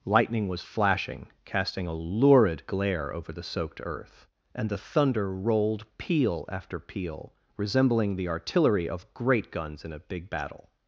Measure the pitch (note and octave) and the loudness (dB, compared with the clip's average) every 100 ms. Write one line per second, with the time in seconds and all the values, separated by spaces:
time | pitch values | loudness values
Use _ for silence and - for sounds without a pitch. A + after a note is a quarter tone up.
0 | - A2 A#2 A2+ G2+ F2+ - - G2+ F#2 | 4 4 4 0 -2 -4 -6 0 2 2
1 | - C2 - _ - G2+ F#2+ - F2 E2 | -2 -10 -14 _ -6 -4 -2 -4 -4 -4
2 | E2 G#2 C#3 C#3 G2+ E2 - G2 G2 F2 | -4 2 6 8 6 0 -4 -2 0 0
3 | D2 E2+ E2+ E2 - F#2+ D#2+ - E2+ D#2 | -4 -6 -8 -10 -6 -4 -4 -6 -8 -8
4 | - - _ _ _ - A2 G2 - D#3 | -10 -20 _ _ _ -6 -4 -4 0 2
5 | C#3+ A2+ G2 F#2+ G2+ A2 G#2+ A2 A2 - | 2 2 -2 -2 0 2 2 -2 -8 -14
6 | - D3 A#2 E2+ - F#2+ - E2+ - G2+ | -2 2 2 0 -4 -8 -6 -10 -8 -6
7 | F2 D#2 - _ _ - G#2 B2+ C3 A#2 | -6 -8 -14 _ _ -6 0 4 4 4
8 | G#2 F#2+ F2+ E2+ - F3+ D3 G#2 E2 F2 | 2 0 -2 -4 -2 2 4 2 0 -6
9 | - - B2 A#2+ - - D2+ D2+ E2 D2+ | -10 -4 0 0 0 -6 -6 -8 -10 -12
10 | _ F2+ F2 D#2+ C#2+ - - _ | _ -10 -6 -6 -6 -10 -20 _